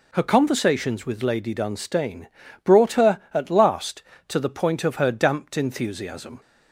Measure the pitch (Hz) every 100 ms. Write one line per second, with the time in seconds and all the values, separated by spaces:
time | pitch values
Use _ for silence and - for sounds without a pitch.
0 | _ - 170 226 302 277 190 135 135 110
1 | - 110 127 117 107 110 107 101 - 175
2 | 135 85 - _ - - - 196 226 -
3 | 226 185 _ 160 - 180 214 90 - -
4 | _ - _ 151 135 131 170 165 160 -
5 | 135 113 151 147 - 156 131 - 113 92
6 | 92 82 - 80 _ _ _